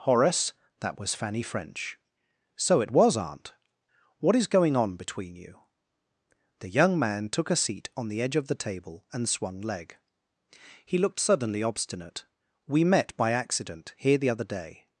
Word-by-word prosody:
'Horace, - - +4 0.3
that - - -5
was - - -2
Fanny 110 +2 -5
French.' - - -7 0.6
'So - - +4
it - - -4
was, - - +6
aunt.' - - -7 0.6
'What - - +4
is 240 -6 +3
going 175 -7 +4
on 110 -7 +1
between 90 0 -10
you?' 90 - -19 1.0
The 95 - -12
young 170 - +5
man 105 -7 -1
took 165 - -2
a - - +4
seat 110 - -1
on 130 -4 -6
the 105 +1 -5
edge 130 +5 -2
of 150 -3 0
the 145 - -1
table, 90 -9 -9
and 120 -4 -2
swung 95 0 -2
leg. 105 -7 -8 0.9
He 185 - -1
looked 195 +2 0
suddenly 115 - +2
obstinate. 95 -6 -5 0.4
'We 150 +4 +3
met 190 +1 +3
by 115 -1 +1
accident 115 -9 -3
here 140 +1 +3
the 135 -2 +1
other 120 0 -2
day. 95 -7 -11
115 Hz, 170 wpm, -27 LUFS, 100-145 Hz, 1.0 s, was